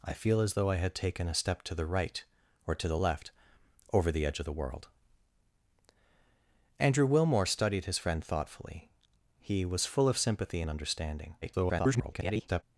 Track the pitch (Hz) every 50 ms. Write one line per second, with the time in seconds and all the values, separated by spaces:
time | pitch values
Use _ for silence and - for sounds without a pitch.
0 | - 87 80 - - 110 110 110 110 101 - 101 101 98 95 87 90 92 - -
1 | - 92 - - 87 85 80 - - - 90 - - - 98 82 80 80 90 95
2 | 87 - - - - _ _ _ _ _ _ _ _ - 80 - - 85 80 80
3 | 95 87 78 - - - _ _ - - - - - _ _ - _ - - 101
4 | 82 85 78 80 76 73 73 - 69 71 73 78 73 65 - - - - _ _
5 | _ _ _ _ _ _ _ _ _ _ _ _ _ _ _ _ _ _ _ _
6 | _ _ _ _ _ _ _ _ _ _ _ _ _ _ _ _ - 139 131 147
7 | 139 131 139 156 160 165 135 104 92 - - - 107 104 101 95 - 98 90 -
8 | - 87 82 82 - - 87 78 73 - - - - - 78 82 - _ _ _
9 | _ _ _ _ _ _ _ _ - - 101 95 92 90 90 90 - - - 139
10 | 135 135 120 - - 120 107 - 98 - - 85 82 78 76 76 78 - - -
11 | 82 78 76 76 78 80 82 _ 85 - - 95 92 90 90 85 110 131 131 120
12 | - - - - - 92 107 107 - - 92 85 _ _ _